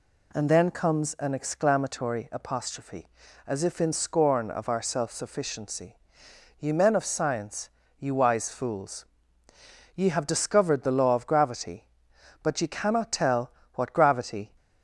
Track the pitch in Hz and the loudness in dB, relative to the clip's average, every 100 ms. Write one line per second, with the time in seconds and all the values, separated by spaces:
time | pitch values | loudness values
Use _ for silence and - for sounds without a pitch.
0 | _ _ _ 151 147 160 175 - 170 156 | _ _ _ -4 4 4 4 0 0 0
1 | 151 - 143 135 - - 151 139 131 - | -2 -4 -6 -6 -8 -2 2 2 0 -4
2 | 120 117 113 - - 127 - - - 85 | -4 -4 -8 -12 -6 -8 -6 -12 -14 -16
3 | - _ - - - 139 170 - 165 156 | -16 _ -20 -20 -6 -2 -2 0 -2 -2
4 | - 170 147 127 107 - 110 117 - 131 | -2 2 4 4 0 -6 -4 -4 -2 -4
5 | 113 - 123 - 135 - 104 - 90 _ | -4 -6 -10 -8 -8 -10 -10 -12 -12 _
6 | _ _ - - - _ 147 156 202 214 | _ _ -20 -20 -20 _ -2 4 4 4
7 | - - 156 120 104 - - _ _ _ | -2 -4 -2 -2 -6 -12 -14 _ _ _
8 | 139 135 123 113 - - 127 101 95 - | -4 2 4 2 -4 -6 -6 -6 -10 -16
9 | - _ _ _ _ _ - - - - | -18 _ _ _ _ _ -20 -20 -16 0
10 | 190 165 143 160 - 208 180 143 135 131 | 0 0 -2 -4 2 2 4 2 2 2
11 | 127 123 - 151 143 120 - 87 _ _ | 4 2 2 2 2 0 -10 -14 _ _
12 | _ _ - _ 156 147 165 - 208 226 | _ _ -20 _ -4 -2 -6 -2 0 0
13 | 220 - 143 123 123 _ _ - 123 - | -2 0 2 2 -2 _ _ -6 -2 6
14 | 147 123 - 107 104 _ _ _ | 6 6 -2 -10 -12 _ _ _